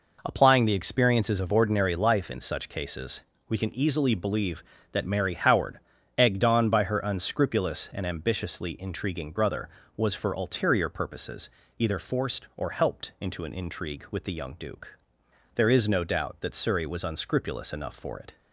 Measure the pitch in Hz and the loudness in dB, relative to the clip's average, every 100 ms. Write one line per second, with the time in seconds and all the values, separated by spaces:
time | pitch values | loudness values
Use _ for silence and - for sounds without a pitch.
0 | _ _ - - 135 131 110 98 - - | _ _ -10 4 6 8 4 2 0 2
1 | 123 120 107 98 90 104 110 104 95 85 | 4 4 2 0 2 2 4 4 2 2
2 | 107 107 - 64 - 73 - - 73 - | 2 2 -2 -6 -4 -4 -6 -6 -6 -6
3 | 65 - _ _ _ 107 107 120 151 135 | -4 -6 _ _ _ -2 -2 0 0 2
4 | 139 101 101 107 98 80 - - _ 101 | 2 0 0 -2 -2 -6 -14 -20 _ -4
5 | 87 101 95 85 131 110 53 - _ _ | -2 -2 -2 2 4 4 2 -10 _ _
6 | _ - 123 98 117 117 113 107 92 107 | _ 2 2 4 4 4 4 2 2 -2
7 | 104 98 - - 139 110 90 78 - - | -2 -2 -2 2 2 2 0 -2 -4 -4
8 | 92 85 113 107 92 - 90 80 95 87 | -4 -2 -2 -2 -2 -4 -4 -6 -6 -4
9 | 101 87 76 92 107 71 - - - - | -4 -4 -6 0 0 0 -8 -18 -18 -2
10 | 110 - 104 92 90 - 185 117 80 - | -2 0 -2 -2 -6 -2 2 2 0 -2
11 | 82 73 - 55 - _ _ _ 113 95 | -6 -4 -6 -6 -10 _ _ _ -2 -2
12 | - 127 131 - - - 87 - 160 - | -4 -4 -2 -6 -8 -6 -6 0 0 0
13 | - _ 95 - 80 90 87 - 80 73 | -14 _ -8 -6 -8 -6 -8 -6 -6 -8
14 | - 98 - 82 67 80 73 - - - | -6 -6 -6 -6 -8 -10 -12 -12 -18 -20
15 | _ _ _ _ _ - 113 131 107 95 | _ _ _ _ _ 2 4 6 4 2
16 | 85 87 73 - 85 - - 92 78 85 | 2 -2 -2 -6 -4 -2 0 0 -2 -4
17 | 87 80 - 143 - 64 - 76 67 - | -4 -6 0 -2 0 -6 -4 -6 -8 -8
18 | 71 50 - - _ | -10 -10 -14 -20 _